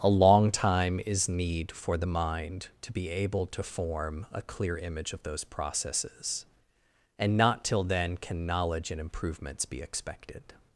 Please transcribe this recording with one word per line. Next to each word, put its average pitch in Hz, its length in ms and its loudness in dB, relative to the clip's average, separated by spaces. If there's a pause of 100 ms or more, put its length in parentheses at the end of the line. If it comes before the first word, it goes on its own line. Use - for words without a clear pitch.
A 101 60 6
long 101 420 10
time 90 560 2
is 101 220 0
need 87 460 -2
for - 240 -2
the 87 100 0
mind 82 600 -2 (160)
to - 100 -12
be 90 160 -4
able 95 380 -2
to - 160 -8
form 80 680 -4
a - 120 -6
clear 87 340 -4
image 80 340 -6
of - 120 -10
those 76 200 -8
processes, - 1000 -6 (720)
and 104 180 2
not 113 300 4
till 104 180 0
then 90 340 0
can 85 280 -6
knowledge 85 460 -2
and 80 100 -6
improvements 78 640 -6
be 65 160 -10
expected. - 720 -12 (220)